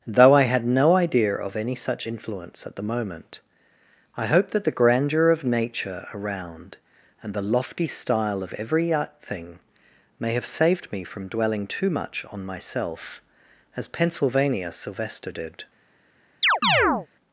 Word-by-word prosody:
though 125 +5 +9
I 140 -1 +8
had 125 -2 +1
no 135 +8 +5
idea 125 - +2
of 100 - -6
any 115 +4 -3
such 125 -1 -5
influence 110 -6 -9
at - - -12
the 100 - -8
moment, 105 -6 -6 0.8
I - - -3
hope 175 +5 +4
that 210 -1 -1
the - - +2
grandeur 145 +7 +4
of 165 -3 +1
nature 115 -6 -2
around 100 -6 -8 0.5
and 105 -3 -8
the 100 - -3
lofty 125 - -1
style 110 -9 -2
of 95 - -9
every 160 +10 0 0.3
thing 85 -3 -10 0.6
may 115 0 -2
have 120 - -2
saved 170 +3 +1
me 95 -3 -6
from 95 +2 -10
dwelling 110 -1 -1
too 195 - -1
much 150 - -4
on 100 -4 -9
myself, 95 -2 -7 0.5
as - - -7
Pennsylvania 135 - 0
Sylvester - - -7
did. 80 - -10
115 Hz, 140 wpm, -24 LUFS, 100-140 Hz, 0.8 s, though